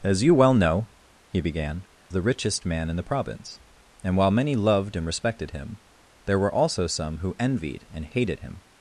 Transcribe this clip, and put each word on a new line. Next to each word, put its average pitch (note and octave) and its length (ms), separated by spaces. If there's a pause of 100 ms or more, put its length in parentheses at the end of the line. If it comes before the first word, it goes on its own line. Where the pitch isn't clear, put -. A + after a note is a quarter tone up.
"As G2 200
you E3 100
well C3 200
know," F#2+ 340 (420)
he F2+ 120
began, D#2+ 440 (280)
"the F#2 100
richest A2 420
man E2 240
in E2 80
the F2 60
province, - 560 (440)
and F#2 140
while F#2+ 140
many C3+ 240
loved G2+ 400
and E2 100
respected E2 460
him, D2 280 (480)
there G2 120
were G2+ 140
also C3 340
some D#2 320
who F2+ 200
envied A#2 520
and E2 140
hated F#2+ 340
him. D2 220 (200)